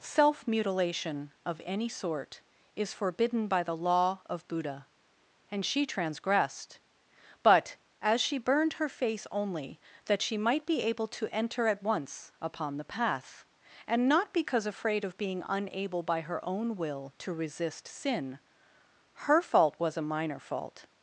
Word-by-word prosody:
Self 295 -2 +4
mutilation 180 -9 0
of 165 -2 -4
any 200 +6 -2
sort 165 -10 -5 0.3
is 210 -2 -2
forbidden 220 +4 0
by 185 -2 +3
the 165 -1 -3
law 180 +2 +3
of 175 - -7
Buddha; 145 -5 -5 0.6
and 200 -1 -3
she 285 +8 +2
transgressed. 190 - 0 0.6
But, - - +8 0.3
as 220 +3 +4
she 285 +4 +2
burned 290 +6 +2
her 310 - +2
face 225 -6 -3
only 175 -8 -4 0.3
that 205 -2 +2
she 220 - +1
might 240 +8 +2
be 330 -1 +1
able 225 0 -1
to 220 - -4
enter 230 +1 0
at 205 -2 +1
once 205 -10 -2
upon 155 -3 -5
the 150 - -7
Path, 235 +2 -2 0.4
and 240 +2 +3
not 330 +8 +5
because 265 -10 +1
afraid 210 0 -1
of 190 -1 -5
being 190 -4 -3
unable 195 -2 -2
by 165 -1 0
her 165 +2 -4
own 215 +4 -2
will 140 -5 -5
to 185 - -6
resist 160 0 -4
sin, 140 - -4 0.9
her 300 +3 +7
fault 155 - +5
was 165 -1 0
a 155 -2 -2
minor 155 -2 -2
fault. - - -8
195 Hz, 155 wpm, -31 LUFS, 165-230 Hz, 0.9 s, But